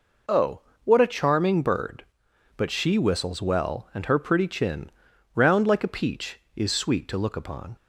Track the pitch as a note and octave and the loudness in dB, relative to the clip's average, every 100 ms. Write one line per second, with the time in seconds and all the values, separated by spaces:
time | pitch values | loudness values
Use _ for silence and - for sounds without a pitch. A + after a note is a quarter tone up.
0 | _ _ - F#3+ C#2+ - _ _ - A#3 | _ _ 0 2 2 -4 _ _ 4 4
1 | A#3+ - C#3+ D3+ F3+ F#3 C#3+ F2+ - - | 4 2 2 2 2 2 2 -2 -4 -12
2 | _ _ _ _ _ - G#2 - D#3+ G#3 | _ _ _ _ _ -6 -4 -2 0 2
3 | A#2 F2 F2+ F2+ F#2 F#2 D2 D#2 - G#2 | 0 0 -4 -4 -2 0 -2 -6 -10 -10
4 | F#2 C#3+ - E3+ F#3 - G#2+ D2 - _ | -2 -2 2 0 0 -2 -2 -4 -10 _
5 | _ _ _ - C3+ G3 G#3+ G#3 - - | _ _ _ 2 4 4 2 2 0 -4
6 | C3+ - - - _ - G#2 - - G#2 | -4 -4 -12 -14 _ -6 -4 -2 0 -2
7 | - G2 G#2 - D2+ C#2+ F2+ A#2+ | -2 -4 -4 -6 -10 -12 -12 -16